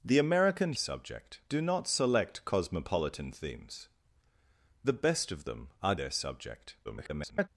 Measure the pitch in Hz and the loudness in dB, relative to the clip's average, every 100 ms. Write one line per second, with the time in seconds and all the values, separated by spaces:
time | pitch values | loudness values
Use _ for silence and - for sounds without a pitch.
0 | 120 135 151 175 196 185 180 123 - 65 | 6 6 6 6 4 4 0 0 -4 -6
1 | - 57 - - _ 147 165 180 - - | -8 -14 -14 -20 _ 0 2 0 0 2
2 | 127 120 95 - - 98 87 87 67 90 | 4 4 2 -6 0 0 2 -4 0 0
3 | 76 - 67 - 76 60 - - - _ | 0 -4 -10 -8 -10 -10 -14 -16 -16 _
4 | _ _ _ _ _ _ _ _ 131 120 | _ _ _ _ _ _ _ _ -2 2
5 | 156 165 - 78 69 58 62 _ 95 90 | 0 0 -4 -8 -8 -10 -12 _ 0 0
6 | 67 - 69 64 60 57 - - - 55 | -2 -4 -6 -8 -12 -14 -18 -14 -12 -12
7 | - 73 - - 196 | -8 -8 -4 -4 -4